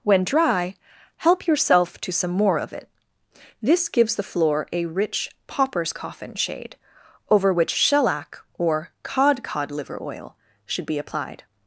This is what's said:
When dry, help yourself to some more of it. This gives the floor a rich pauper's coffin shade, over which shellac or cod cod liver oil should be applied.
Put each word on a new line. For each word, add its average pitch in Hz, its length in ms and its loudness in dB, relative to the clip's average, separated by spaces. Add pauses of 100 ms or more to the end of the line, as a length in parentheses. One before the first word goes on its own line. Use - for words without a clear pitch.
When 190 200 4
dry, 196 520 0 (420)
help 359 280 2
yourself 180 560 2
to - 100 -6
some 175 200 -4
more 185 260 2
of 107 160 -6
it. - 160 -14 (720)
This 320 260 2
gives 226 280 2
the 196 80 -2
floor 151 500 0
a 175 120 -2
rich 185 440 -4 (160)
pauper's 254 460 -2
coffin - 440 -10
shade, - 420 -8 (520)
over 196 220 6
which 170 200 2
shellac 160 640 0 (200)
or 165 340 0 (120)
cod 277 400 2
cod 143 280 -4
liver - 280 -6
oil 113 360 -10 (300)
should 165 200 -6
be 151 140 -2
applied. - 440 -8 (220)